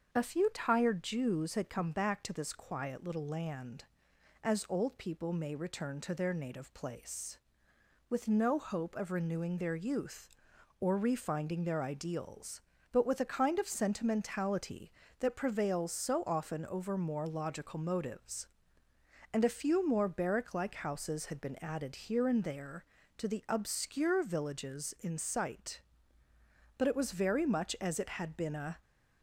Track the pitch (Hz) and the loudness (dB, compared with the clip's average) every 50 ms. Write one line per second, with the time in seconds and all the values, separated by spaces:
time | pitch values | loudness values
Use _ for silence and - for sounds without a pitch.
0 | _ _ _ 240 233 - - 330 392 440 - - - - 226 233 240 233 220 170 | _ _ _ 0 0 2 2 4 4 4 2 0 2 4 6 6 6 4 4 2
1 | - - 214 233 262 240 185 156 156 165 - - 175 - - 196 175 165 156 196 | -2 -2 -2 2 2 4 4 2 2 0 0 -2 -2 -2 -2 -2 -2 0 0 0
2 | 196 214 202 - - - 180 - 147 - - - - - 180 131 135 139 131 - | 0 0 0 -2 -4 -8 -6 -4 -4 -6 -8 -10 -8 -8 -4 -4 -4 -4 -6 -6
3 | - 175 160 160 147 147 156 165 165 160 147 131 127 123 117 147 - _ _ _ | -6 -4 -4 -4 -4 -2 -2 -2 -2 -4 -4 -6 -8 -10 -12 -14 -16 _ _ _
4 | _ _ _ _ _ - _ _ - 226 214 202 - - 190 175 220 269 - - | _ _ _ _ _ -20 _ _ 0 0 2 2 0 0 0 2 2 0 -2 -6
5 | - 190 160 - 165 170 175 170 156 147 147 139 165 180 - - 156 143 139 147 | -8 -8 -6 -4 -2 0 0 0 0 -2 -2 -4 -4 -6 -4 -6 -6 -4 -4 -6
6 | - - 180 151 185 180 180 165 143 127 123 131 135 - _ - - 127 120 117 | -4 -4 -2 0 0 0 0 0 -4 -4 -8 -10 -12 -14 _ -8 -6 -6 -6 -8
7 | - - - - - - - - _ _ _ _ _ _ _ _ _ _ _ _ | -10 -10 -8 -8 -8 -8 -10 -14 _ _ _ _ _ _ _ _ _ _ _ _
8 | _ _ 247 233 - 220 214 214 226 240 285 311 - - - 170 160 175 - - | _ _ -2 -2 2 4 4 6 6 6 4 2 0 -2 -2 -2 -2 -2 -4 -6
9 | 202 170 180 175 170 165 165 165 170 175 180 175 180 165 165 165 180 247 285 240 | -4 -2 0 0 0 0 0 0 0 0 0 0 0 0 -2 -2 -2 0 0 0
10 | - - - - - - - _ _ - - - - _ _ _ 196 185 190 202 | -2 -4 -10 -14 -16 -20 -20 _ _ -20 -20 -20 -20 _ _ _ 2 2 4 4
11 | 208 240 254 240 - - 151 151 151 156 170 170 170 170 160 156 135 131 143 143 | 4 2 2 2 0 0 0 0 0 0 0 0 2 2 2 0 0 -2 -4 -4
12 | 165 170 175 151 - - - - - - - - _ _ _ _ _ _ - 247 | -4 -2 -2 -2 -4 -6 -12 -12 -12 -12 -12 -14 _ _ _ _ _ _ 4 4
13 | 240 233 262 - 247 - - - 262 277 339 370 370 - - - 220 196 208 - | 6 6 2 2 0 -2 2 4 4 4 4 2 0 -2 0 0 2 2 2 2
14 | 233 226 220 214 202 - - 208 190 196 202 180 - - - - - - _ - | 2 2 2 2 0 -2 -2 -2 0 2 2 0 -2 -4 -10 -12 -12 -16 _ -20
15 | - - - _ - 254 247 - 269 262 208 214 208 196 185 175 170 170 - - | -20 -20 -6 _ 0 0 0 2 0 0 2 2 2 4 4 2 0 -2 -2 -4
16 | - - 262 330 - - 170 156 156 - 160 156 165 - - 185 180 196 196 190 | 0 0 0 0 2 2 0 0 0 -2 -6 -6 -4 -4 -4 -4 -2 -2 0 0
17 | 180 160 151 151 156 165 156 160 156 160 151 151 147 - - 156 160 175 185 180 | 0 0 0 -2 -2 -2 -2 -2 -2 -2 -4 -4 -10 -6 -6 -4 0 0 0 0
18 | 156 123 - - _ - - - - _ _ _ _ _ _ - _ _ _ _ | 0 -4 -8 -10 _ -10 -10 -10 -10 _ _ _ _ _ _ -20 _ _ _ _
19 | _ _ - - - - - 226 220 240 - - - 285 320 381 370 320 240 208 | _ _ -20 -20 -14 -2 2 4 4 4 2 0 2 4 4 4 6 4 4 4
20 | 202 196 165 - 175 180 196 233 240 - - 175 180 208 - - - 156 143 - | 4 2 2 0 2 2 2 2 0 -2 -4 -4 -4 -4 -4 -4 -4 -4 -4 -4
21 | - - 156 156 - - 156 139 - 139 135 - 160 156 156 160 151 131 - - | -2 -4 -2 -4 -4 -6 -8 -6 -6 -8 -8 -6 -6 -6 -4 -4 -4 -6 -8 -12
22 | - - 220 240 247 254 247 226 175 170 139 139 139 139 147 175 - _ _ - | -6 0 2 2 4 6 4 4 2 0 -4 -6 -8 -10 -12 -12 -14 _ _ -20
23 | - _ _ - - 202 214 190 - - 226 220 202 - - - - - - 269 | -20 _ _ -4 -2 -2 -2 -4 -2 0 0 0 0 -2 -4 -4 -4 -4 -2 0
24 | 302 330 359 381 330 196 170 156 147 147 143 143 - 135 135 147 147 - - - | 2 4 4 4 2 2 0 0 0 -2 -4 -6 -6 -8 -6 -6 -8 -8 -8 -6
25 | - 175 165 156 - - - 240 196 139 - - - - - - _ _ _ _ | -4 -4 -2 -2 -2 -2 0 0 0 -2 -4 -8 -12 -12 -12 -12 _ _ _ _
26 | _ _ _ - _ _ - - - _ _ - - - _ - 262 285 - 269 | _ _ _ -20 _ _ -20 -20 -20 _ _ -20 -20 -20 _ 2 2 2 4 2
27 | 269 - 185 175 196 185 202 277 349 294 196 156 175 - - - 196 180 160 - | 0 -2 0 2 2 4 4 4 4 4 2 2 0 -2 -4 -2 -2 0 0 0
28 | 185 - - - 180 165 156 - 170 156 151 151 143 156 165 - _ _ _ _ | -2 -2 -4 -4 -4 -6 -2 -2 -2 -2 -2 -2 -4 -6 -6 -8 _ _ _ _
29 | _ _ _ _ | _ _ _ _